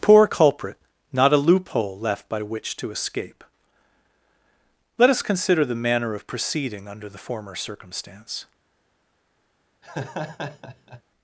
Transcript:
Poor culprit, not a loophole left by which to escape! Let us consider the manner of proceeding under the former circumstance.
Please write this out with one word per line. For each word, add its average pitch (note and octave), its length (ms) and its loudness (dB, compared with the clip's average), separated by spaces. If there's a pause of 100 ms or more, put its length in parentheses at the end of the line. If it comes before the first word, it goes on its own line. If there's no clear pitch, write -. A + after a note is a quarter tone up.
Poor G#3+ 240 8
culprit, D3+ 540 2 (340)
not C3 220 4
a D3 40 4
loophole C#3 640 2
left G#2+ 300 -4
by G#2+ 120 -4
which G#2+ 360 -8
to - 120 -8
escape! - 540 -8 (1500)
Let A#3+ 120 6
us C4 120 2
consider F3+ 440 0
the B2 100 -4
manner A#2+ 400 0
of G2+ 120 -10
proceeding A2+ 600 -6
under G#2 220 -12
the G2+ 100 -16
former G#2 380 -10
circumstance. - 920 -12 (2750)